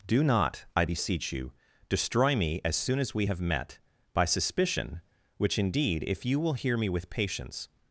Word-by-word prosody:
Do 120 +8 +4
not, 120 -9 +2
I 85 - +5
beseech 85 0 -2
you, 65 -1 -6 0.4
destroy 135 +4 +3
me 85 -5 0
as 80 -1 +1
soon 130 +9 +1
as 130 -6 -2
we 105 -2 +1
have 100 -3 -2
met, 85 -2 -2 0.3
by - - +4
suspicion, 180 - +1 0.4
which - - +1
indeed, 95 - +1
if 100 +5 -3
you 135 +3 +2
will 160 -2 0
hear 125 -1 0
me 110 -3 0
with 90 0 -3
patience 95 0 -4
100 Hz, 180 wpm, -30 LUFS, 85-130 Hz, 0.4 s, I